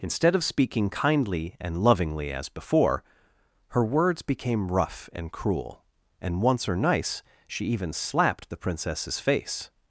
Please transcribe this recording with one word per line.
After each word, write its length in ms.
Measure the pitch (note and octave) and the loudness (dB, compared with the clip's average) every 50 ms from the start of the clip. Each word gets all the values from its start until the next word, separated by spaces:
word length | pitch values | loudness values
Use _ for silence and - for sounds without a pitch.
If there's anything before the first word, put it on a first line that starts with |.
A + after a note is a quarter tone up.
Instead 340 | - F2+ - - - E3+ E3+ | -6 -8 -2 4 4 4 4
of 80 | F3+ E3 | 4 -2
speaking 460 | - - - C3+ - - A#2 G#2 F#2+ | 0 2 2 2 2 2 0 0 0
kindly 640 | - - - C#3+ D#3 D3 B2+ G#2+ F#2 E2 D#2+ F2 - _ | 0 0 0 2 2 2 2 0 -2 -4 -4 -6 -8 _
and 220 | - F2 E2 E2+ G2+ | -6 -4 -2 4 6
lovingly 480 | A#2+ A2+ E2+ F2 D#2 D#2 D2+ D2 C#2+ | 6 6 6 4 -2 -2 -4 -4 -4
as 180 | C2+ C2+ C#2 - | -4 -6 -8 -8
before, 540 | _ - - - - D#3+ B2 C#2+ C2+ C3 _ _ _ _ _ _ _ _ _ _ _ _ _ _ | _ -14 -4 2 4 4 4 4 2 0 _ _ _ _ _ _ _ _ _ _ _ _ _ _
her 160 | - B2 A#2 | 0 0 2
words 360 | G#2+ C3 D3+ E3+ F3+ E3+ - | 2 2 2 2 2 0 -2
became 500 | - - C3+ - - B2 A#2 G#2+ G2 F2+ | -2 -4 -4 -2 0 0 0 0 0 2
rough 380 | F2+ F#2 F2 - - - - - - | 2 2 2 0 -4 -16 -18 -12 -10
and 180 | - E2 D#2+ | -8 -8 -8
cruel, 520 | - - - A2 F#2 C#2+ B1 A1 - _ _ _ _ _ _ _ _ _ | -10 -4 0 0 0 0 -2 -6 -12 _ _ _ _ _ _ _ _ _
and 220 | - F#2 E2+ F2+ | -4 -2 0 2
once 260 | G#2+ B2 C3 B2 - | 4 2 2 2 0
or 80 | - F2+ | -2 0
nice 480 | F#2 A#2+ F3 D#3+ E2+ - - - - _ _ _ _ _ | 2 2 2 2 0 -2 -4 -8 -10 _ _ _ _ _
she 180 | - - - G#2 | -12 -8 -6 -2
even 280 | F#2+ A#2+ G2 F#2 D#2+ D2+ | -2 -2 -2 -2 -6 -6
slapped 560 | - - - - D3+ F3 C3+ - - - _ | -6 -8 -2 0 2 2 2 0 -2 -10 _
the 80 | - | -14
princess's 600 | - - F#2+ F2 E2 - F2 D#2+ - - - - - | -6 -4 -4 -4 -2 -4 -6 -4 -6 -6 -8 -8 -4
face. 520 | - - C#3+ - - - - - - - _ _ _ _ | 0 0 0 0 -2 -8 -10 -10 -12 -14 _ _ _ _